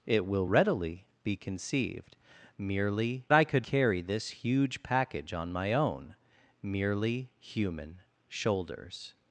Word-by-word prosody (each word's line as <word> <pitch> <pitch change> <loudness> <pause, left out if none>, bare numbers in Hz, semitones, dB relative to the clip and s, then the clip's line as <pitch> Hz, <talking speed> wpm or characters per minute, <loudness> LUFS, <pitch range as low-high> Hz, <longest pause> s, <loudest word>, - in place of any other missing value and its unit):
It 110 -5 +3
will 95 -1 0
readily 95 - +3 0.2
be 100 -3 -2
conceived 100 - -4 0.4
merely 100 +5 -1
I 155 +1 +10
could 135 -6 +1
carry 115 -7 +2
this 100 +5 -3
huge 135 +3 0
package 125 - -1
on 85 0 -5
my 95 +4 -1
own, 145 -2 0 0.5
merely 100 +5 -1
human, 85 -6 -5 0.3
shoulders. 95 -6 -4
105 Hz, 115 wpm, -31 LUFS, 95-125 Hz, 0.5 s, I